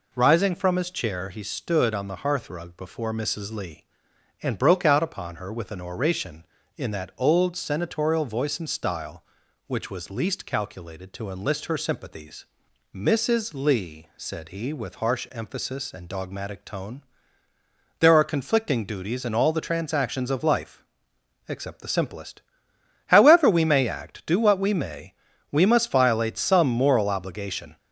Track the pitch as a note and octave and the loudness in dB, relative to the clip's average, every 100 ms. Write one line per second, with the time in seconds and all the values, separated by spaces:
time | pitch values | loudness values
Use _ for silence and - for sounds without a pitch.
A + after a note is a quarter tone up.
0 | _ B2+ B2+ E3 F#3+ F3+ F#3 F3+ F3 - | _ 2 6 6 4 0 0 0 -4 -4
1 | A#2 F#2 F#2+ G2 G2 - - E3 A#2+ G#2 | -4 -2 -6 -8 -10 -10 0 2 2 0
2 | G2 F#2 C#3+ C#3+ - F2 F2 F2 F#2 - | -4 -4 -2 -2 -4 -10 -12 -12 -12 -6
3 | A2+ A2 A2 - G#2 A2 F#2 D2+ _ _ | -4 -2 -4 -6 -8 -8 -8 -12 _ _
4 | _ _ _ _ D3 G#2+ C3+ F3+ D#3 D3 | _ _ _ _ -6 2 4 6 4 4
5 | E3 - F2 E2+ F#2 A2+ G#2 F#2+ F2+ F2+ | 0 -6 -10 -8 -8 -8 -6 -8 -6 -2
6 | D3 E3+ F2 D#2 - _ _ - B2 G2+ | -2 -2 -8 -12 -20 _ _ -8 -4 -4
7 | F#2 - C3 E3+ F3+ E3+ - D3+ E3+ - | -6 0 2 2 0 -4 -6 -4 -4 -4
8 | D3+ D#3+ C3+ A2 C#3+ - D#3+ - G#2 E2+ | -2 -2 -2 -4 -4 -6 -8 -4 -4 -4
9 | D#2 E2+ _ _ _ _ _ A#2+ - F#2+ | -8 -12 _ _ _ _ _ -4 -4 -10
10 | - G2+ D3+ - - A#2 G2+ - E2+ D#2+ | -8 -4 -4 -4 -4 -4 -4 -10 -14 -14
11 | F#2 - G#2 F#2+ G#2+ D3+ - D#3 - C#3 | -14 -8 -6 -4 -2 -4 -4 -4 -4 -6
12 | F2 D#2+ D2+ - - _ _ _ _ F#2+ | -8 -14 -16 -18 -20 _ _ _ _ -2
13 | A2+ A3 - A#3 G3+ C#3 C#3+ A#2+ F2 D#2 | 0 2 2 0 -2 -2 2 2 0 -14
14 | D#2 _ - F2+ D#2+ F#2+ B2 D3+ F#2+ - | -20 _ -10 -10 -10 -8 -8 -6 -8 -4
15 | A2+ B2 - A#2 A2 F2+ - C3+ - F2 | -2 -2 -6 -10 -8 -8 -8 -8 -10 -12
16 | F2 G2 F#2+ G2 G2 G2+ - G2 G2 C3+ | -8 -8 -6 -6 -8 -10 -10 -10 -8 -12
17 | _ _ _ _ _ _ _ _ _ _ | _ _ _ _ _ _ _ _ _ _
18 | E3 D#3 D3+ D3 - A3 A3 B2 G#2 G2+ | 8 8 6 -2 2 0 2 -2 0 -4
19 | F#2+ B2 B2 A2 C#3+ D#3+ - E3 D#3+ D3+ | -4 -4 -2 2 2 2 -4 -4 -2 -2
20 | B2+ C3+ B2 C3 D#3 G#2+ D2+ - _ _ | -2 -2 -2 0 2 0 -2 -18 _ _
21 | _ _ _ _ - - - - - - | _ _ _ _ -10 -8 -8 -12 -4 -2
22 | D3 E2 C#2 - _ _ _ _ _ _ | -2 -6 -12 -18 _ _ _ _ _ _
23 | _ F#3 C4 E4+ B3+ E3+ D#3+ C#3+ A#2+ C#2+ | _ 8 10 8 8 4 4 2 2 -4
24 | D#2 - - F#3+ A3 F#3+ G3 G3 F2+ D2 | -10 -14 -2 2 4 2 0 0 -2 -8
25 | F#2 _ _ _ _ C#3+ G3 A#3 - C3 | -14 _ _ _ _ 2 4 4 4 4
26 | B2+ A2+ A2+ - - F#3 D3 A#2+ C#3 B2 | 4 4 0 -2 2 4 4 2 4 4
27 | G2+ G2 F#2 F#2+ G2+ - E2 D#2 _ | 2 -2 -4 -6 -6 -8 -12 -18 _